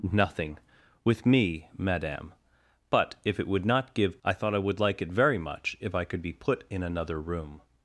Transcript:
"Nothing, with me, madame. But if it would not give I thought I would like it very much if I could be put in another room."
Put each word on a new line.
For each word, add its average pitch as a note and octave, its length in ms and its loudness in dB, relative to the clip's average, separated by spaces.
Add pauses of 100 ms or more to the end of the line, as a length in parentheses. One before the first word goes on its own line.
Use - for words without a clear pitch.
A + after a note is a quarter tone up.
(100)
"Nothing, E2+ 460 0 (460)
with A#2 240 2
me, G2+ 500 4
madame. D#2 560 -4 (560)
But - 340 2
if G#2 160 0
it G2 80 -4
would F#2+ 200 0
not B2+ 260 0
give G2 300 0
I G2 100 0
thought G#2+ 220 -2
I G2+ 40 2
would G2 200 0
like G#2 220 0
it E2+ 100 -6
very A#2+ 280 2
much D2+ 420 -8
if G#2+ 120 -6
I F2+ 120 -2
could E2+ 180 -6
be E2+ 80 -6
put - 400 -4
in F2+ 140 -4
another E2 360 -4
room." D#2 420 -8 (220)